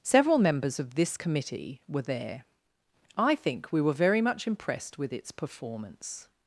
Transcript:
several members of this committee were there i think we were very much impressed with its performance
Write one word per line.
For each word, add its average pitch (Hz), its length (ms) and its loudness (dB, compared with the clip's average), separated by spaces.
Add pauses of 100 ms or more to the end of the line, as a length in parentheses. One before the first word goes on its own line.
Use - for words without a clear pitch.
several 285 360 6
members 143 400 2
of 127 160 -8
this 165 200 2
committee 147 760 -4
were 143 140 -2
there 127 420 -6 (720)
i 269 180 4
think 127 380 -2
we 160 80 4
were 151 120 4
very 180 280 4
much 233 260 0
impressed - 500 -6
with 139 160 -6
its - 200 -10
performance - 960 -10 (180)